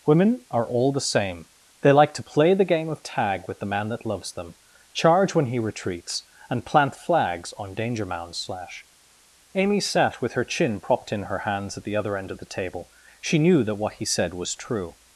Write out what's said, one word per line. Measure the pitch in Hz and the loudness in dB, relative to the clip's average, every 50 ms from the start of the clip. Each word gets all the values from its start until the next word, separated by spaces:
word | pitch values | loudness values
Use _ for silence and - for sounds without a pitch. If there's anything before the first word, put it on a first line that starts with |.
| _ | _
Women | - 151 165 190 220 247 247 - _ | 6 6 6 6 4 2 0 -4 _
are | - 120 113 | -2 -2 0
all | 107 120 120 127 139 | 0 0 2 2 2
the | 139 139 | 0 0
same, | - - - 120 101 95 87 82 80 _ _ _ _ _ _ _ | -4 0 0 0 0 0 -6 -10 -14 _ _ _ _ _ _ _
they | - 143 | 4 6
like | 139 143 151 147 - | 8 8 6 6 2
to | - - | -12 -12
play | - - 147 151 170 196 | -2 2 4 4 4 4
the | 190 196 | 4 4
game | 170 175 160 160 165 | 2 2 0 0 -4
of | 147 - - | -8 -8 -10
tag | - - - 117 101 95 90 90 | -8 -4 -2 0 0 -2 -4 -4
with | - 98 _ | -10 -8 _
the | 107 | -4
man | 101 101 101 107 107 | -4 -2 -2 -2 -4
that | 117 110 - | -6 -6 -6
loves | 113 104 98 - - | -6 -6 -6 -8 -12
them, | - 92 87 85 85 _ _ _ _ _ _ _ _ | -12 -12 -12 -14 -16 _ _ _ _ _ _ _ _
charge | - - 165 165 185 196 185 - | 4 4 6 6 6 4 4 2
when | 165 147 | 2 2
he | 117 123 123 | 2 0 0
retreats, | 113 107 - - - 101 90 85 - - - - - _ _ - - - | -2 -2 -4 -4 -6 -6 -6 -6 -8 -8 -10 -10 -10 _ _ -20 -8 -6
and | 135 120 - | -6 -6 -4
plant | - - 151 143 135 - | 0 2 2 2 2 -4
flags | - - - 175 156 117 92 87 87 87 - - | -8 -4 -2 0 0 0 -2 -4 -6 -10 -14 -12
on | - 104 98 95 | -12 -12 -10 -8
danger | 104 110 120 123 107 104 | -6 -6 -6 -4 -6 -6
mounds/ | 90 90 85 87 87 85 | -6 -8 -8 -10 -12 -12
slash | - - - 98 90 87 - - - - _ _ _ _ _ _ _ _ _ _ _ _ _ _ | -12 -10 -10 -10 -12 -12 -14 -16 -20 -20 _ _ _ _ _ _ _ _ _ _ _ _ _ _
Amy | 190 190 202 208 196 | -2 0 2 0 0
sat | - - - 190 147 113 - - | -2 0 2 2 2 2 0 -2
with | 131 117 - | -6 -4 -2
her | 123 117 | -2 -4
chin | - - - 175 135 107 95 | -2 0 0 0 0 0 -6
propped | - - 127 - - - | 0 0 0 0 0 -6
in | 117 104 95 | -6 -6 -4
her | 90 101 90 | -4 -6 -4
hands | - 107 101 101 101 95 - | -2 -2 -4 -4 -4 -8 -10
at | - - | -10 -8
the | 107 101 | -4 -4
other | 104 101 107 101 | -2 -2 -2 -6
end | 98 95 92 | -6 -6 -8
of | 95 | -10
the | - - | -12 -12
table, | _ - - 95 90 - 87 - _ _ _ _ - - _ | _ -8 -6 -6 -6 -8 -10 -14 _ _ _ _ -20 -20 _
she | - - - | -4 0 2
knew | 156 151 175 185 147 110 | 4 6 6 6 4 4
that | 104 107 | 0 -2
what | 101 107 101 - | -2 -4 -6 -4
he | - 110 | -6 -4
said | - - - 98 85 95 | -4 0 0 -2 -2 -2
was | 87 87 - - | -6 -6 -8 -8
true. | - - - 123 104 90 82 - _ _ _ _ | -10 -6 -6 -4 -4 -4 -8 -12 _ _ _ _